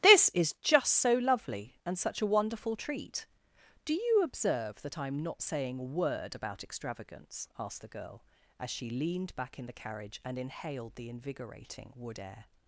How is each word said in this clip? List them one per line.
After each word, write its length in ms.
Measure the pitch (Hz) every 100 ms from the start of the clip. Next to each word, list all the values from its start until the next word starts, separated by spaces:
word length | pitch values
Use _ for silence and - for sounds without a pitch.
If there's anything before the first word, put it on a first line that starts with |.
"This 280 | 403 415 -
is 200 | 175 165 -
just 320 | - 294 -
so 200 | - 247
lovely, 680 | 247 247 247 - 104 110 _
and 120 | - 180
such 240 | - -
a 40 |
wonderful 500 | 208 208 214 220 226
treat, 520 | 220 - 269 90 - - _ _ _ - -
do 100 | -
you 280 | 320 480 440
observe 580 | 320 - 208 127 107 -
that 140 | 143 -
I'm 260 | 139 139
not 180 | 160 -
saying 380 | - 151 127 127
a 40 |
word 520 | 127 156 160 123 92
about 280 | - 107 98
extravagance?" 840 | - - 135 117 107 - - - - -
asked 240 | 104 -
the 60 | 110
Girl, 360 | 107 90 101 - _ _ _
as 100 | 123
she 220 | - 117
leaned 440 | 123 160 180 185
back 220 | - 123 -
in 80 |
the 80 | 120
carriage 480 | - 113 107 104 -
and 140 | 127 127
inhaled 580 | 127 - 165 139 117
the 140 | - 117
invigorating 840 | 120 131 135 117 107 117 - -
wood 240 | 123 120 107
air. 280 | 95 104 - _